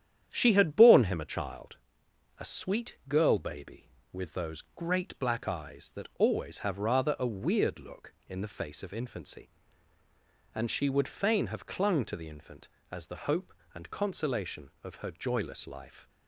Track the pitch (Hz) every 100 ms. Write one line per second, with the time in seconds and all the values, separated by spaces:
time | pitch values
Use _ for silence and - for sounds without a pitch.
0 | _ _ _ - 240 202 175 175 240 175
1 | 92 87 76 - 69 64 - - _ _
2 | _ _ _ - - - - 214 233 -
3 | 135 147 156 104 82 73 69 65 - -
4 | _ 92 90 - 82 80 - - 170 185
5 | - - 123 117 - 85 71 71 - -
6 | - _ 240 113 73 - 104 92 107 127
7 | 135 143 127 98 123 220 123 76 69 -
8 | - _ - 95 104 - 80 - 92 107
9 | 123 - 76 - - _ _ _ _ _
10 | _ _ _ _ _ 113 117 - 143 139
11 | 139 - 202 220 104 104 - - 202 170
12 | 110 87 80 76 - 76 - _ _ 90
13 | - 87 - 170 - - _ - 101 -
14 | 208 - 147 120 90 - 69 _ 95 -
15 | 98 82 123 120 76 69 - 67 67 -
16 | - _